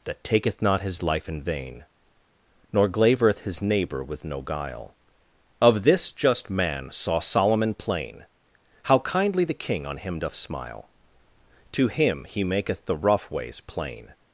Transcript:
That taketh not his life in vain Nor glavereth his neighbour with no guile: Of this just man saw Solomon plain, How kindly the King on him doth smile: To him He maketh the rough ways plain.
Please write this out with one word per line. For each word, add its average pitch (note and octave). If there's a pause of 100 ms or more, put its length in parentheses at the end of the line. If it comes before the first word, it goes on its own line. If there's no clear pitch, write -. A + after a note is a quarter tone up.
That -
taketh -
not G2
his F#2
life D#2
in D#2
vain C2+ (880)
Nor G2+
glavereth A2+
his F#2+
neighbour G2
with D2
no C#2
guile: C#2 (680)
Of A2+
this E3
just -
man D#2
saw E2
Solomon G#2+
plain, C#2 (600)
How C3+
kindly F#3
the D#3+
King E2+
on C#2+
him F2
doth D2+
smile: A#1+ (800)
To C3
him G#2
He G2+
maketh F#2+
the E2+
rough G2+
ways B1
plain. A#1 (200)